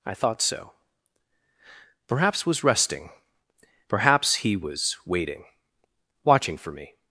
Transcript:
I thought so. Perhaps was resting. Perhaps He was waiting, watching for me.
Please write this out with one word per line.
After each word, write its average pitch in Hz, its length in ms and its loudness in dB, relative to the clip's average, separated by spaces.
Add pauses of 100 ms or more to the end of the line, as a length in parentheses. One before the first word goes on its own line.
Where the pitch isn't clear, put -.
I 95 80 -6
thought 113 280 -2
so. - 320 -4 (1300)
Perhaps 180 380 0
was 165 180 0
resting. 90 480 2 (760)
Perhaps 135 480 2
He 104 200 -2
was 76 500 -6
waiting, 82 380 -4 (800)
watching 131 340 4
for 82 140 -10
me. 71 220 -16 (160)